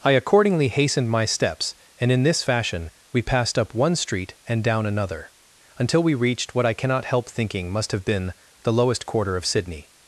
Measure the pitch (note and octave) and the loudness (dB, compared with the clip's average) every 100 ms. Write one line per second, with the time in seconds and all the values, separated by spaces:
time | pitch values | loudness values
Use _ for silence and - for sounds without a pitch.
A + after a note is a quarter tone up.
0 | C#3+ C3+ - G3+ G#3 E3+ C3+ C#3+ C#3+ - | 4 4 6 4 6 2 2 2 0 0
1 | A#2 A2+ A2 - G2+ D#2+ - - - - | 0 0 0 0 -2 -2 -8 -8 -20 -2
2 | B2 B2+ C#3 E3 - A#2+ A2 F2 E2 _ | 2 4 2 0 0 -2 -2 -6 -10 _
3 | _ B2+ - C3 A#2 - A2 A2 D3+ F3 | _ -4 0 0 0 -2 -2 0 0 0
4 | - F#2+ F#2 - - A2+ A2+ A2+ G#2+ G#2 | -2 -6 -6 -12 -4 -2 0 0 -2 -2
5 | G2 D#2+ - _ _ _ _ - B2 E3 | -4 -6 -12 _ _ _ _ -4 0 2
6 | E3 C3+ B2 B2 - B2 A#2+ A2 C3 C3 | 2 2 0 0 -4 0 0 0 -2 -2
7 | - B2+ A#2 - G#2+ G2 F2 G2+ G#2+ G#2 | 0 -2 -2 -4 -4 -4 -4 -4 -2 -4
8 | F#2 G2+ F#2 - _ _ - A2+ B2 A#2 | -2 -2 -2 -8 _ _ -2 2 2 0
9 | - A2+ G2 F#2 - A2+ F2+ D#2 - _ | -2 -2 -2 -2 -2 -4 -4 -12 -16 _